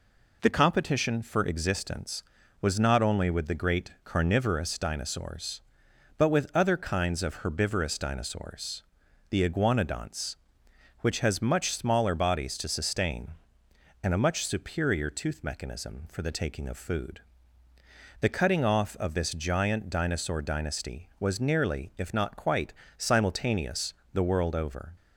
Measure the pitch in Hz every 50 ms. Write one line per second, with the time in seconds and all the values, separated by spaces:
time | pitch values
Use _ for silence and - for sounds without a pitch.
0 | _ _ _ _ _ _ _ _ - 117 - - 143 170 - 190 - - 151 123
1 | - 131 117 117 117 - - 110 101 92 82 80 80 90 98 - - - - -
2 | - - - - - - _ _ - _ _ _ - 101 92 104 110 113 117 117
3 | 110 107 107 101 92 90 85 85 80 80 87 82 - 90 87 87 - - - _
4 | _ - - 87 82 85 98 131 127 110 85 76 82 - - - 90 80 78 73
5 | 64 - - - 85 - 80 82 - - - - _ _ _ _ _ _ _ _
6 | _ _ - - 151 156 151 147 131 - - 160 185 190 180 - - - - 92
7 | 87 87 87 85 95 78 - - - 90 78 82 104 101 110 95 80 76 - -
8 | - 69 69 64 - - - - - - - - - - - - _ _ _ _
9 | _ _ _ _ _ _ - 98 90 87 85 98 104 113 127 120 90 73 65 58
10 | 58 53 - - - - - _ _ _ _ _ _ - _ _ - - _ _
11 | - 117 - - - 110 95 - 110 120 160 185 - - - - - 120 113 117
12 | 117 101 85 80 90 87 90 76 67 65 - - - - - - - - - -
13 | 95 85 64 58 58 - 80 - _ _ _ _ _ _ _ _ _ - - _
14 | - 98 87 92 120 165 170 - - - - 90 - - - - 160 143 104 78
15 | 73 73 - - - 156 147 - - 76 65 - - 67 60 57 - - 53 65
16 | 76 - - - 80 82 78 - 87 76 - - 71 65 62 - - - 90 76
17 | 62 - - - - - _ _ _ _ _ - - _ - - _ - - -
18 | - - - - - 107 - - 180 190 190 165 131 107 107 107 104 - - -
19 | - 80 78 87 85 - - 80 76 87 87 92 98 104 107 110 104 92 85 85
20 | 85 87 87 80 - - 85 78 73 78 76 76 78 76 73 - - - 60 73
21 | - - _ _ 101 98 95 98 123 139 156 160 143 95 73 67 67 - - -
22 | 92 - - 110 101 - - - - 156 151 110 76 - - - - - - -
23 | - - 123 113 107 95 - - - 123 113 95 73 58 60 - - - - _
24 | _ _ - 95 90 87 95 92 87 85 80 80 80 76 67 - - 76 87 -
25 | _ _ _